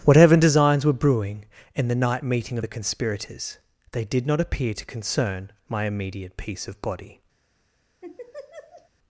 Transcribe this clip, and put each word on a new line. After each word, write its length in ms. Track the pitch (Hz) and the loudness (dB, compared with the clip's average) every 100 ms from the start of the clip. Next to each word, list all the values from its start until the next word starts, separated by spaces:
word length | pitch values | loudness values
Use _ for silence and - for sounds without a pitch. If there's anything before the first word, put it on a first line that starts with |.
Whatever 320 | - 147 165 | 8 8 10
designs 480 | 160 160 147 147 143 | 8 6 4 4 4
were 100 | 147 | 0
brewing 520 | 127 147 120 101 104 - - _ | 2 0 0 -4 -10 -16 -20 _
in 120 | - 120 | -4 -2
the 60 | |
night 280 | 123 123 123 | 0 0 -2
meeting 340 | 127 123 - 120 | -2 -4 -4 -6
of 80 | |
the 60 | 113 | -6
conspirators, 880 | 120 101 - 117 101 - 120 - - _ _ _ | -8 -8 -6 -6 -6 -10 -12 -14 -14 _ _ _
they 120 | 123 | -8
did 220 | 107 131 127 | -2 -2 0
not 140 | 151 | -2
appear 340 | 170 - 123 | -2 -4 -4
to 100 | 104 | -6
concern 680 | - 113 - - 113 95 95 _ _ | -10 -12 -6 -2 -2 -4 -10 _ _
my 160 | 110 104 | -4 -4
immediate 500 | 101 95 95 92 - | -4 -6 -8 -12 -12
peace 320 | - 95 - | -10 -10 -12
of 100 | 98 | -8
body. 400 | 113 90 - - _ _ _ _ _ _ _ _ 359 359 494 587 - 659 - - _ _ | -8 -8 -12 -20 _ _ _ _ _ _ _ _ -20 -18 -18 -20 -20 -20 -20 -20 _ _